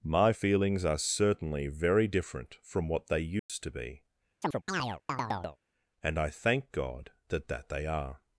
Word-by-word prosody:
"My 95 +8 +6
feelings 100 -2 +3
are 75 -1 +3
certainly 80 -9 +2
very 85 +9 +4
different 95 -2 -3
from 80 - -2
what 80 0 -2
they 75 - +2
used 85 +7 -4
to - - -5
be, - - -10 2.0
and 80 +2 0
I 75 -2 +1
thank 125 - +1
God 65 -1 -5 0.2
that - - -2
that - - -6
they 75 +3 -3
are. 75 -3 -4
80 Hz, 145 wpm, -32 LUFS, 75-100 Hz, 2.0 s, My